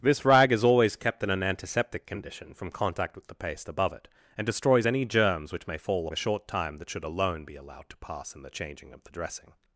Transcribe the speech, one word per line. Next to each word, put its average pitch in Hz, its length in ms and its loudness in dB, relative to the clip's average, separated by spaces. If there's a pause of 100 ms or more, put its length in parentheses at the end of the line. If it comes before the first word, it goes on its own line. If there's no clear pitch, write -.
This 139 220 2
rag 135 260 8
is 110 120 4
always 120 320 6
kept - 260 -4
in 101 80 0
an 95 140 2
antiseptic - 640 -2
condition 90 480 -12
from 90 160 -10
contact 92 440 -4
with - 120 -18
the - 80 -18
paste 80 340 -10
above 85 240 -2
it, - 140 -20 (280)
and 107 120 -4
destroys 123 400 2
any 127 180 0
germs 98 480 2
which - 160 -8
may 80 100 -8
fall 87 320 -2
the 80 60 -6
short 104 320 -2
time 78 300 -4
that 76 120 -14
should - 140 -8
alone 82 420 -2
be 73 100 -16
allowed 69 340 -18
to - 80 -20
pass - 360 -12
in 73 80 -18
the 67 80 -16
changing 71 440 -12
of - 100 -20
the - 80 -20
dressing. - 420 -8 (220)